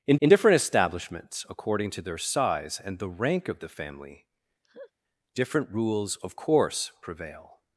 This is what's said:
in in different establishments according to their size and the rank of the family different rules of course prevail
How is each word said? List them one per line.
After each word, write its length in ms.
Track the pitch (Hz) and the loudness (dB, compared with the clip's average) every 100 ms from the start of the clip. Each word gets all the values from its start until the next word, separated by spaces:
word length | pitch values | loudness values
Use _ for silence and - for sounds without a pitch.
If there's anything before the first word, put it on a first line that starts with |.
| - | 4
in 100 | 143 | 4
in 100 | 147 | 8
different 300 | 202 226 165 | 8 8 6
establishments 880 | - 113 90 87 - 87 - - - | 4 2 2 0 -8 -12 -10 -14 -12
according 420 | 95 - 104 104 | -10 -4 -2 -2
to 100 | 92 | -6
their 160 | 87 82 | -10 -8
size 640 | - 147 123 78 76 - | -4 0 0 -2 -4 -10
and 160 | 92 90 | -10 -8
the 100 | 98 | -8
rank 380 | 87 127 180 - | -4 -2 -2 -4
of 140 | 90 | -10
the 80 | 80 | -12
family 580 | - 73 71 71 71 _ _ _ _ _ - 539 _ _ _ _ - | -12 -12 -12 -16 -20 _ _ _ _ _ -20 -20 _ _ _ _ -4
different 340 | 127 151 131 | -2 -2 -2
rules 460 | 107 113 107 101 - | -2 -2 -2 -4 -8
of 180 | 92 - | -10 -10
course 560 | - 156 85 - - _ | 2 2 2 -2 -10 _
prevail 600 | - 82 82 69 - - _ | -14 -12 -12 -14 -20 -20 _